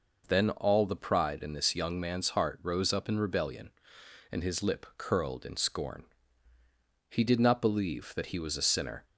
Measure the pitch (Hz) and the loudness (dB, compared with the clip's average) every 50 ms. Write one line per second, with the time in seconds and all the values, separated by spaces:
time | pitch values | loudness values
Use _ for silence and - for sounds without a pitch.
0 | _ _ _ _ _ - 90 92 107 107 - - - 101 101 107 104 90 87 - | _ _ _ _ _ 2 2 4 4 2 0 0 2 4 4 4 4 2 -2 -6
1 | - - 104 90 80 76 73 73 - 76 76 71 - - - 87 82 85 87 90 | 0 2 2 2 2 2 -2 -4 -6 -6 -4 -2 -2 -2 0 0 -2 -2 -2 -2
2 | 90 85 90 92 87 - - 101 85 76 - - 90 90 87 92 95 90 98 98 | -2 -2 -2 -2 -4 0 0 2 0 0 -2 -4 -4 -2 0 0 0 0 0 -2
3 | - - 107 107 107 98 - 90 80 71 60 - 104 95 _ _ _ - - - | -2 -2 -2 0 0 0 0 -2 -2 -2 -6 -10 -14 -16 _ _ _ -20 -20 -20
4 | - - - - - _ - - 82 92 87 - 104 101 87 - - - _ - | -20 -20 -20 -20 -16 _ -6 -4 -2 -2 -2 0 0 0 -2 -2 -6 -20 _ -12
5 | - - 107 92 78 67 64 65 - - - - - - _ - 76 67 - - | -2 0 0 2 2 -2 -6 -6 -8 -8 -4 -2 -2 -2 _ -4 -6 -6 -8 -12
6 | - _ _ _ _ _ _ _ _ - - _ _ _ _ _ _ _ _ _ | -16 _ _ _ _ _ _ _ _ -20 -20 _ _ _ _ _ _ _ _ _
7 | _ _ - - 113 110 123 117 120 120 117 - - 110 104 104 101 87 76 - | _ _ 0 0 4 4 4 6 6 4 4 4 2 2 2 2 0 0 -2 -6
8 | - - - - - - - 90 80 78 76 73 69 - - - 76 60 55 57 | -8 -8 -8 -8 -6 -4 -4 -4 -4 -4 -4 -2 0 0 0 0 -2 -4 -8 -10
9 | - _ _ | -14 _ _